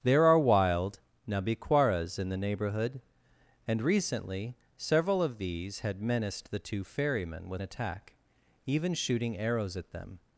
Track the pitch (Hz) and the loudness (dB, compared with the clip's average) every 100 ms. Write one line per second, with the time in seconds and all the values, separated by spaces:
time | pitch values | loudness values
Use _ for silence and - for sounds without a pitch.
0 | 127 139 160 165 135 101 92 87 98 - | 4 6 8 8 8 6 6 2 0 -6
1 | _ _ - 101 95 113 - 147 131 90 | _ _ -4 -2 -2 -4 2 4 4 2
2 | 85 - 92 95 101 101 104 107 117 135 | -2 -4 -4 -2 -2 -2 -2 -2 -4 -6
3 | _ _ _ _ _ _ - 113 127 208 | _ _ _ _ _ _ -4 0 2 0
4 | - 110 95 95 113 - _ _ - 156 | 0 -6 -4 -8 -8 -12 _ _ 2 2
5 | 170 190 160 113 92 85 92 - 110 95 | 4 0 0 -2 -4 -4 -6 -6 -6 -4
6 | 110 120 104 - - 104 - 104 92 - | -2 0 -2 -6 -8 -10 -6 -8 -6 -4
7 | 147 123 85 82 90 92 95 - 101 90 | -2 -2 -4 -8 -8 -8 -8 -6 -6 -6
8 | - _ _ _ _ _ - 147 175 165 | -14 _ _ _ _ _ -4 -2 -2 -4
9 | - 120 117 98 110 120 98 90 - 82 | -2 0 -2 -2 -2 -2 -2 -6 -8 -12
10 | 92 92 _ | -12 -16 _